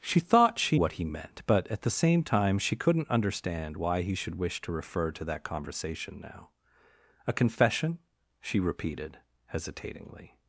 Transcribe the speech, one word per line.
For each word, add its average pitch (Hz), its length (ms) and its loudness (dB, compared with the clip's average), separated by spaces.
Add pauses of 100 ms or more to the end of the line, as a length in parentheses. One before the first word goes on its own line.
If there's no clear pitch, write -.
She - 160 2
thought 233 400 6
she - 200 2
what 82 200 4
he 87 100 -4
meant, 80 420 -8
but 101 220 4
at - 160 -4
the 120 80 0
same 165 320 4
time 101 340 4
she - 180 0
couldn't 165 340 0
understand 90 680 -2
why 87 240 0
he 92 140 -2
should 82 200 -8
wish 87 260 -4
to - 100 -8
refer 82 400 -2
to 76 140 -10
that 78 180 -6
conversation 80 760 -8
now. - 300 -16 (760)
"A 127 40 -2
confession?" 127 680 2 (420)
she - 180 0
repeated, 76 600 -4 (260)
hesitatingly. - 920 -10 (140)